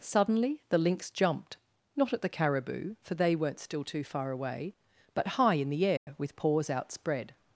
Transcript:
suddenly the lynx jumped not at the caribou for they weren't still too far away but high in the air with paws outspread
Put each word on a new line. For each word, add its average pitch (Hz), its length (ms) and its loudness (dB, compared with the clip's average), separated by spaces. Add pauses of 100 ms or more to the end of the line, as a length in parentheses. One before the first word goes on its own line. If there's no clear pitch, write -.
suddenly 226 640 2
the 175 80 4
lynx 175 340 0
jumped - 460 0 (380)
not 277 160 2
at - 100 -2
the 185 80 -2
caribou 139 720 0
for - 140 -6
they 170 200 4
weren't 151 240 -2
still 151 240 -8
too 147 200 -6
far 135 280 -4
away 131 440 -6 (380)
but - 140 0 (100)
high 240 180 6
in 139 140 0
the 151 160 0
air 147 320 -2
with 143 180 -6
paws 151 340 0
outspread 127 640 -4 (200)